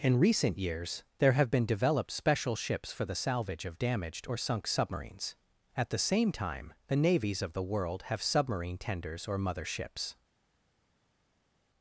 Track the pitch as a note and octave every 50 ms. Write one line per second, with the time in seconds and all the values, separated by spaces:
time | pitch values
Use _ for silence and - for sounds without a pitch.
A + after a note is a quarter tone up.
0 | - C3 B2+ A#2+ D3+ A3+ A3 - - A#2 E2 F#2 F#2+ F2 D#2+ E2 F2 - - -
1 | - _ _ _ C#3+ C3+ B2 C#3 C#3+ A#2 C#3 B2+ A#2 G#2 A2+ G2 B2 C#3 D#3 B2+
2 | G2+ - - - - D#3 D3 - - C3 A2+ - - - A2+ E2+ - - - -
3 | G#2+ F2 F#2 - - C#3+ B2+ B2 A2 F#2+ E2+ - - F#2 E2 - B2 A#2+ B2 G#2+
4 | F2 E2 - - - - A#2+ A2+ - - A#2+ G#2 - - - - A#2 - F#2 D#2
5 | C#2+ A2 F2+ G2+ - - - _ _ _ _ _ _ _ _ - B2 _ - A2
6 | - - F#3+ A3 A#3 G#3 - - G#2 F2 C#2 C2 - - - _ _ - C#3 C#3+
7 | D3+ F3 F#3 D3+ G#2+ G#2 G2 - G#2 E2+ - F#2+ F#2 F#2 G#2 G#2 F#2 E2+ F2 F#2+
8 | - - A#2 G2+ - - - D3 C#3+ B2+ G#2+ F2+ E2+ F2 F2+ F2 - - G2 F2
9 | E2 D#2+ D#2+ E2+ - - G2+ G2 G2 F#2 F2+ D#2+ D#2 - - - - - _ -
10 | - - - _ _ _ _ _ _ _ _ _ _ _ _ _ _ _ _ _
11 | _ _ _ _ _ _ _ _ _ _ _ _ _ _ _ _